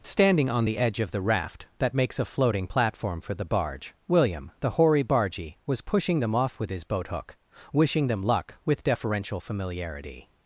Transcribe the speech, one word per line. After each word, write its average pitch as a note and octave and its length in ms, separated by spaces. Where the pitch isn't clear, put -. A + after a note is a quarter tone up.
Standing F3+ 460
on A#2 160
the A2 140
edge A#2 240
of F#2+ 100
the G#2 80
raft F#2 460
that B2+ 160
makes C3 240
a B2 60
floating G#2+ 440
platform G#2+ 540
for - 140
the F#2+ 100
barge, D#2+ 520
William, G#2+ 440
the B2 100
hoary D#3 320
bargee, G2+ 640
was C3+ 160
pushing F3+ 380
them A2 160
off B2+ 240
with G#2+ 100
his F#2 160
boat F#2+ 220
hook, - 280
wishing D3 340
them G#2 160
luck G2+ 400
with D3+ 200
deferential G#2 580
familiarity. E2+ 880